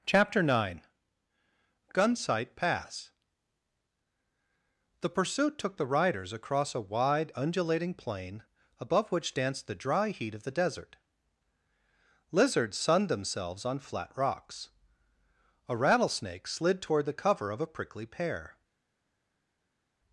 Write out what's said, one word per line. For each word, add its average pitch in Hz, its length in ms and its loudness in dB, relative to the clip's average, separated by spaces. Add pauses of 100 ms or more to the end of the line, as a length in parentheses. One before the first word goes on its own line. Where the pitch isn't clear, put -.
CHAPTER 202 400 4
nine 110 380 2 (1120)
GUNSIGHT 185 640 2
PASS - 540 -2 (1900)
The 175 100 -2
pursuit 269 480 0
took 196 200 -4
the 147 100 -2
riders 127 460 2
across 139 420 -2
a 131 60 -2
wide, 131 540 0
undulating 165 600 0
plain 98 500 -8 (360)
above 180 320 2
which 170 220 -2
danced 131 340 -2
the 104 80 -6
dry 175 340 0
heat 110 240 -6
of 107 100 -12
the 131 80 -6
desert. 160 440 -2 (1400)
Lizards 151 460 4
sunned 180 320 4
themselves 98 560 -4
on 135 140 -2
flat - 360 -8
rocks. - 540 -4 (960)
A 123 80 -4
rattlesnake 131 720 0
slid 185 320 0
toward 151 240 0
the 143 180 -6
cover 175 280 0
of 110 100 -6
a 160 80 -4
prickly 107 380 -10
pear. 117 520 -8 (1500)